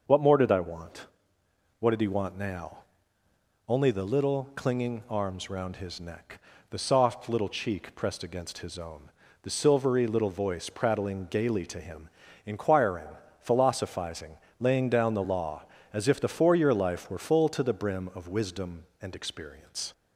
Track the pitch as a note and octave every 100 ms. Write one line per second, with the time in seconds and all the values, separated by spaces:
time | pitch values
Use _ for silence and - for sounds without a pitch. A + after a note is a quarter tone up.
0 | - D3 C#3+ C#3+ A#2 F#2+ E2+ E2 E2 -
1 | - _ _ _ _ _ _ _ A#2 A2
2 | G#2+ G2 F#2+ F#2 G2+ F2+ D#2+ - _ _
3 | _ _ _ _ _ _ - B2+ C#3 F#2+
4 | F#2+ C3+ C#3 C#3 C3 - C3+ B2 A#2+ A#2
5 | - G#2+ G2 F#2 - F#2+ F#2 F2+ F2+ -
6 | E2+ E2 - - - - _ G2 - C3+
7 | B2 - - A#2 G2 - - F#2+ - -
8 | G#2 - F2 F2+ E2+ - F2 F2+ E2 D#2
9 | D2 _ _ _ G2 - D3+ C#3+ C3 B2
10 | A#2 A2+ G#2 F#2 G2+ E2+ - - A#2 G#2+
11 | G2+ G2 F2+ G#2+ A#2 G#2+ E2 F2+ D#2+ D#2+
12 | D#2+ _ - - - G#2 - D3+ A2 F2
13 | D#2 - - _ - A#2+ C3 - G2+ -
14 | E2+ E2 D#2 D#2 _ _ B2 C3 B2+ A#2+
15 | A2+ G#2+ F#2+ F#2 D#2+ D2+ - - - G#2
16 | G#2+ C#3 A#2+ - E3 F3 D3 G#2+ F#2 F2
17 | - F#2 - D#3+ D#3 - B2 G2 G#2 F#2
18 | F#2 F#2+ E2+ G2+ G2 F#2 F2+ E2+ D#2+ _
19 | G2 E2+ - - D#2 C#2 - - - _
20 | _